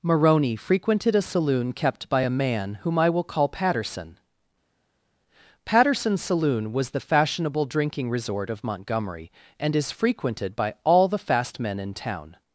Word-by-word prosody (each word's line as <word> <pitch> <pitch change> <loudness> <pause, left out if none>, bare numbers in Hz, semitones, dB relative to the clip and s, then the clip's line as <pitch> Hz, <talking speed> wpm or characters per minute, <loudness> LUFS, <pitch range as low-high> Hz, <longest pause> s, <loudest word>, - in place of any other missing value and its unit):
Maroney 155 -6 +4
frequented 210 - +1
a 205 - +5
saloon 140 -10 -1
kept 135 -3 -2
by 135 -1 +3
a 130 -1 0
man 120 -6 -2
whom 165 -1 -1
I 165 +1 +5
will 175 +1 -1
call 145 -3 0
Patterson. 110 - -3 1.5
Patterson's 230 -4 +3
saloon 140 - 0
was 135 0 -2
the 140 - -4
fashionable 150 0 +1
drinking 150 -2 -2
resort 115 -4 -4
of 110 -2 -7
Montgomery, 100 -5 -5 0.3
and 150 +1 -1
is 140 -2 0
frequented 125 - -2
by 105 0 -2
all 180 +4 +7
the 210 +1 -2
fast 120 -3 -1
men 100 -4 -4
in 100 0 -8
town. 80 -2 -8
140 Hz, 155 wpm, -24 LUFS, 110-165 Hz, 1.5 s, all